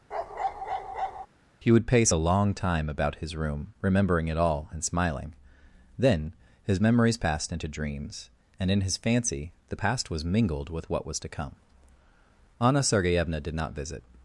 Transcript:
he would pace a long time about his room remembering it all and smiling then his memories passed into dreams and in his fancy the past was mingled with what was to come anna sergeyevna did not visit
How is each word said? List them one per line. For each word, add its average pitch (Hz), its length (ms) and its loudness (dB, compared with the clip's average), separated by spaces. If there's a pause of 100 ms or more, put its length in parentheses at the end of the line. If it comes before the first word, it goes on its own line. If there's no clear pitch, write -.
(1600)
he 117 80 2
would 113 160 6
pace 117 240 4
a 80 160 0
long 98 300 2
time 80 340 0
about 73 320 -2
his 78 160 -8
room 73 460 -6
remembering 95 460 2
it 80 100 -2
all 80 340 0
and 78 100 -8
smiling 85 520 -2 (640)
then 95 340 2 (300)
his 98 180 0
memories 117 380 4
passed 78 340 -2
into 82 160 -6
dreams 73 640 -8 (280)
and 95 120 0
in 101 100 2
his 95 160 0
fancy 98 560 -2 (160)
the - 80 -6
past 110 320 -2
was 78 160 -4
mingled 85 460 0
with 80 180 -8
what 80 160 -2
was 76 140 -8
to - 100 -10
come - 280 -8 (1000)
anna 131 240 4
sergeyevna 85 580 2
did 76 120 -6
not 76 220 -4
visit 67 280 -8 (220)